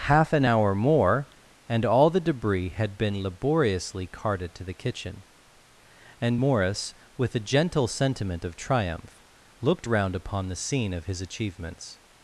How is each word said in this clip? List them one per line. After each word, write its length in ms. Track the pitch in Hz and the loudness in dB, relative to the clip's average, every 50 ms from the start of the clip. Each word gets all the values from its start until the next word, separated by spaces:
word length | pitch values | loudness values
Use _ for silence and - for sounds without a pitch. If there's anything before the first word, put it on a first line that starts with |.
| - | 4
Half 280 | - 143 156 160 - - | 6 6 6 6 4 4
an 120 | 151 135 | 2 4
hour 300 | 123 117 110 107 101 98 | 4 4 4 4 2 2
more, 540 | 98 110 139 160 143 101 90 107 135 139 - - - - - - _ _ | 2 2 4 4 6 6 4 4 2 -2 -6 -14 -20 -20 -20 -20 _ _
and 160 | - 117 117 110 | -2 -2 0 2
all 260 | 107 110 127 147 165 | 4 6 6 6 6
the 120 | 160 190 | 4 2
debris 480 | 160 170 151 120 110 107 98 92 90 90 | 0 0 -2 0 0 0 0 0 0 -4
had 280 | - - 110 104 98 | -2 -2 -4 -4 -2
been 240 | - 113 104 101 98 | -2 -2 -2 -2 -2
laboriously 840 | 95 98 90 - - 135 156 165 143 107 95 90 - - - 95 92 | -4 -6 -6 -2 -2 0 2 4 2 2 2 0 -4 -6 -8 -8 -8
carted 460 | - - - - 110 101 90 90 85 - | -8 -10 -6 -4 -2 -2 -2 -4 -10 -10
to 100 | - 92 | -10 -10
the 100 | 92 92 | -10 -10
kitchen; 500 | - - 127 - - - 104 92 98 - - - - - - - - - - - - - - - - - - - - | -6 -6 -6 -6 -6 -10 -12 -12 -14 -18 -20 -20 -20 -20 -20 -20 -20 -20 -20 -20 -20 -20 -20 -20 -20 -20 -20 -8 -2
and 180 | 117 120 120 | 0 0 2
Morris, 560 | 120 131 143 135 107 92 92 104 - - - - - - - - | 2 2 2 4 4 2 2 0 -2 -8 -10 -12 -18 -20 -18 -4
with 160 | - 127 113 - | -2 -2 0 -2
a 60 | 120 | -4
gentle 480 | 104 - 131 139 165 175 - 156 127 | -2 2 2 2 2 2 2 0 0
sentiment 580 | 107 - - 139 135 127 - 107 95 87 82 - | 0 0 0 0 0 0 -2 -4 -4 -4 -4 -6
of 100 | 90 82 | -8 -10
triumph, 680 | - - - 135 123 101 87 80 - - - - - - - - - - - - - | -10 -4 0 0 0 0 -2 -4 -6 -10 -16 -20 -20 -20 -20 -20 -20 -20 -20 -14 -2
looked 280 | 117 135 180 - - | 0 0 0 0 0
round 320 | 117 117 104 98 95 90 | 0 2 2 2 0 -2
upon 320 | 92 - - 107 98 95 92 | -4 -6 -4 -4 -4 -4 -4
the 100 | 90 - | -6 -8
scene 340 | - - 143 135 113 98 90 | -6 -4 -2 -2 -2 -2 -4
of 120 | 87 80 | -4 -4
his 160 | - 95 87 | -6 -6 -6
achievements. 800 | 95 90 - - 113 101 87 - 85 82 82 - - - - - - - - - | -6 -10 -6 -6 -6 -6 -6 -8 -10 -12 -12 -14 -18 -20 -20 -20 -20 -20 -20 -20